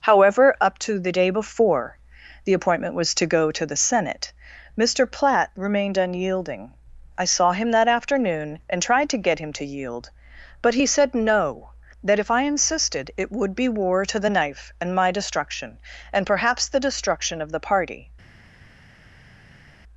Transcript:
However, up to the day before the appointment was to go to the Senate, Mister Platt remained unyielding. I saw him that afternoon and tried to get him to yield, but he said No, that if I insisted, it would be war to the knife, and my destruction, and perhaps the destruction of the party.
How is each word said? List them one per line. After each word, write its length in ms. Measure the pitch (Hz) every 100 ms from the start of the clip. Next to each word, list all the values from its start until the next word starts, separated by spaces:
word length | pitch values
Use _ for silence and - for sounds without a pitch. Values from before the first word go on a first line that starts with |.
However, 520 | - 208 196 202 269 -
up 200 | 190 -
to 180 | - 202
the 140 | 180
day 180 | 180 185
before 640 | 196 214 - 220 143 117 - - - - -
the 80 | -
appointment 420 | 185 - 170 175
was 180 | 170 165
to 140 | - 170
go 240 | 165 156
to 160 | - 156
the 80 |
Senate, 580 | - - 240 151 - - - - - -
Mister 300 | - 233 -
Platt 460 | 247 - 277 214 156
remained 400 | - 196 202 202
unyielding. 800 | 190 185 180 185 185 165 110 113 - - - - -
I 60 |
saw 260 | 180 - 180
him 220 | 185 233
that 140 | 226 226
afternoon 720 | 240 - 277 214 156 151 151 -
and 140 | 180
tried 300 | - 247 294
to 100 | 240
get 160 | 180 160
him 160 | 156
to 120 | -
yield, 440 | 143 139 131 120 - - - - - -
but 140 | 247
he 140 | 240 269
said 260 | - 277
No, 600 | 254 220 214 156 113 - - - -
that 180 | 185 208
if 120 | 208
I 120 | 233
insisted, 680 | 285 294 - 320 - 143 131 -
it 120 | 185
would 280 | 233 196 190
be 100 | 254
war 380 | 214 185 185
to 160 | 190 220
the 80 | 208
knife, 440 | 190 147 139 - -
and 140 | 175
my 160 | 185 185
destruction, 680 | 190 196 165 147 - 120 110 - - -
and 160 | 202 190
perhaps 400 | 196 233 247 -
the 180 | - 269
destruction 560 | - - 165 - 165
of 100 | 156
the 140 | 160 -
party. 460 | 202 160 - - - - - - - - - - - - - - - - - - - -